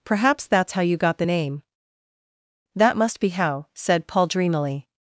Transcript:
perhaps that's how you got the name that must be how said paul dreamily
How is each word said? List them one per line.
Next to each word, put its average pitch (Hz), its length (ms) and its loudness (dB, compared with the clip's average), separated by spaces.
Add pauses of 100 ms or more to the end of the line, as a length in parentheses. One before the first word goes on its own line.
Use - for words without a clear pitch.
perhaps 247 420 0
that's 185 260 0
how 190 80 -2
you 175 160 0
got 165 200 0
the 170 80 -2
name 156 400 -2 (1120)
that 214 220 2
must 220 220 -2
be 202 100 0
how 160 440 -4
said 170 340 -2
paul 180 200 2
dreamily 151 640 -2 (140)